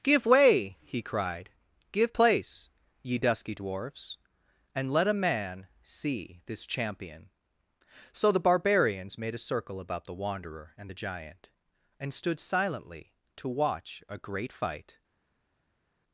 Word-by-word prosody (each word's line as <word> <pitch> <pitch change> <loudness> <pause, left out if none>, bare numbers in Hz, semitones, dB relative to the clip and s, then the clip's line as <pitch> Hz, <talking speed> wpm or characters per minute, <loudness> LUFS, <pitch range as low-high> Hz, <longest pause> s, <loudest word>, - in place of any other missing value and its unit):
"Give 285 -3 +6
way!" 240 - +7
he 75 +10 -6
cried. 90 -5 -4 0.4
"Give 230 +3 +2
place, 230 -1 +3 0.3
ye 125 -1 -2
dusky 120 -3 +1
dwarfs, 95 -1 -7 0.6
and 135 0 -3
let 170 +6 +4
a 210 -1 +2
man 100 - -1 0.2
see 95 - -4
this 110 -1 -5
champion!" 95 -9 -6 0.8
So 210 - +5
the 185 - +3
barbarians 175 - +3
made 115 0 -5
a 120 - -1
circle 95 -1 -2
about 85 -1 -7
the 90 - -10
Wanderer 85 -6 -8
and 100 -1 -15
the 95 - -12
giant, 90 -4 -9 0.5
and 140 0 -7
stood 165 +3 -1
silently 185 - -2 0.2
to - - -7
watch 145 +4 -2
a - - -9
great - - -7
fight. - - -7
110 Hz, 135 wpm, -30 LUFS, -, 0.8 s, way